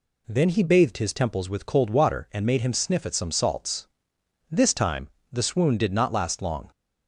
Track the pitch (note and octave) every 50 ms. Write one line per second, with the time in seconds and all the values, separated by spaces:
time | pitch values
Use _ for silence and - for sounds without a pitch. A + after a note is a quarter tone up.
0 | _ _ _ _ _ - G#2+ B2 D#3 F#3 E3+ A3 F#3+ D#3+ F#3 F#3 F3 B2+ - -
1 | A2+ G2 - - C3 A#2+ - F#2+ F2+ F#2 G2+ G2 - - - C#3+ B2+ G2+ G#2 C3+
2 | D#3 C3+ C2+ B1 - _ - G#2 G2+ A#2 C3 C3 A#2 B2+ A2+ - - - F#3 E3+
3 | - F2+ - - F2+ E2 - - B2+ G2+ C2+ B1 _ - - - - _ _ _
4 | _ _ _ _ _ _ _ _ _ _ D#3+ G3 C4 - - - A2 F2 D2+ C2+
5 | C2+ - _ _ _ _ - A#2 A#2 - - F#3 F3 D3+ B2 G2+ A2 F#2+ F#2+ A2
6 | B2 - A2 G#2 F2+ D#2+ - - G2 E2+ D#2 C#2 B1 - _ _ _ _ _ _
7 | _